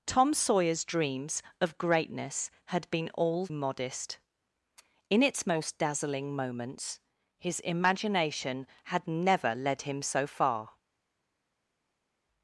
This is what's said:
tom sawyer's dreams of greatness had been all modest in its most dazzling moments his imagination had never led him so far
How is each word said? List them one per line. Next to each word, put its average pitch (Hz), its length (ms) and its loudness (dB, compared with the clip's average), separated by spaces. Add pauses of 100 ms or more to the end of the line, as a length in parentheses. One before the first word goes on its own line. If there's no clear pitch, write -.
tom 269 280 4
sawyer's 175 500 2
dreams 147 580 -2 (200)
of 175 160 0
greatness 160 720 0 (140)
had 175 260 -2
been 165 220 -2
all 170 360 0
modest 135 680 -6 (920)
in 214 120 6
its - 240 2
most 165 320 -2
dazzling 143 560 -2
moments 127 680 -6 (380)
his 175 220 -4
imagination 170 1040 0 (180)
had 175 220 -2
never 165 480 2
led 135 280 -2
him 139 200 -4
so 139 240 0
far 117 460 -2 (1700)